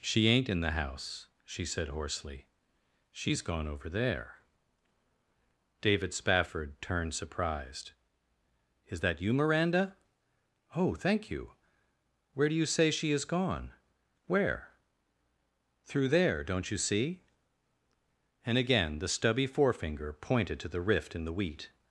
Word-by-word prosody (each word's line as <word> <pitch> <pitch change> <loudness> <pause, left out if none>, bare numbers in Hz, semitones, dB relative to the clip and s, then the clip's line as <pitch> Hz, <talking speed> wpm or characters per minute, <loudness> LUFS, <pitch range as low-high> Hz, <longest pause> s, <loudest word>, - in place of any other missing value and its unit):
"She 110 -1 +4
ain't 125 +1 +6
in 90 -4 +1
the 80 -2 0
house," 75 -5 -5 0.2
she - - -6
said 80 - -3
hoarsely. 70 -2 -7 0.6
"She's - - -1
gone 80 -3 -4
over 75 -1 -9
there!" - - -2 1.4
David 100 -3 +2
Spafford 85 -7 +1
turned 85 -3 -3
surprised. - - -5 1.0
"Is - - -8
that 85 0 +1
you, 105 +5 +1
Miranda? 165 +7 +3 0.8
Oh, 180 +2 +2
thank 210 +5 0
you! - - -8 0.8
Where 145 +2 +3
do 155 - -1
you 160 0 +3
say 160 +1 +4
she 155 0 +1
is 145 -1 +1
gone? 90 - -2 0.5
Where?" - - +1 1.1
"Through 135 -2 0
there, 170 +3 +4
don't 90 -2 -3
you - - -2
see?" 135 - 0 1.2
and 115 +1 +2
again 115 - +3
the - - -4
stubby 120 +4 +3
forefinger 85 - 0
pointed - - -1
to - - -7
the 90 - -4
rift 110 0 +1
in 85 -1 -6
the 80 - -5
wheat. 85 -5 -5
105 Hz, 130 wpm, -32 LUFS, -, 1.4 s, ain't